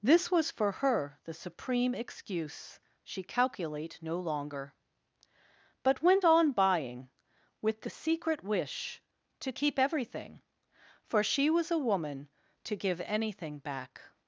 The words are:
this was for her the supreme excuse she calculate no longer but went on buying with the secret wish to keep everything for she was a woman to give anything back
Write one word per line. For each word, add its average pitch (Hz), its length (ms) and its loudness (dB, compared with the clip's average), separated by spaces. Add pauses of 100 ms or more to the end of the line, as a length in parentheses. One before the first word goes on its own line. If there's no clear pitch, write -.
this 302 280 4
was 330 180 2
for - 220 0
her 165 540 0
the 160 80 -8
supreme 247 600 -2
excuse - 840 -6 (240)
she - 180 -8
calculate 170 800 -2
no 165 180 -2
longer 147 540 -4 (1080)
but 269 180 2
went 370 240 6
on 330 300 6
buying 147 560 0 (520)
with 220 200 0
the - 100 -6
secret 320 540 -2
wish - 580 -4 (380)
to 269 100 -4
keep 285 280 0
everything 262 600 -2 (640)
for 208 200 2
she 285 260 2
was 330 200 2
a 330 80 2
woman 160 500 -2 (360)
to 208 120 -4
give 180 240 -2
anything 202 580 -4
back 135 420 -8 (280)